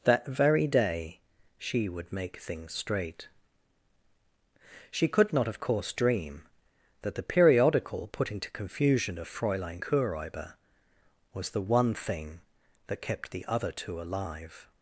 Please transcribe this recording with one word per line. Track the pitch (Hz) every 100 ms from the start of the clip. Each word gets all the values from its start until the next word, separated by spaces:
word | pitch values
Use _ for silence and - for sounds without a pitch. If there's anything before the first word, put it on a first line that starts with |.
That | - 120
very | - 131 147 156 151
day | 135 101 82 82 - _ _ _ _
she | - 123 104
would | 87 87
make | 95 92 -
things | - 82 80
straight. | - - 101 85 - - _ _ _ _ _ _ _ _ _ _ _ _ _ - - -
She | - 160
could | - 208
not | 143 117
of | -
course | - 107 -
dream | - 123 113 76 71 - _ _ _ _ _
that | 104
the | -
periodical | - 180 170 120 135 143 - - -
putting | - 139 104
to | -
confusion | - 101 - 143 131 - 87
of | 82
Fräulein | - 110 95 85 87
Kuhräuber | - 143 120 80 80 78 78 - _ _ _ _ _ _ _
was | 98 90
the | 107
one | 95 120 123
thing | 104 - 85 78 85 _ _ _ _ -
that | 101
kept | - 104 -
the | 92 -
other | 117 92
two | - - 85
alive. | 85 95 92 80 80 - - _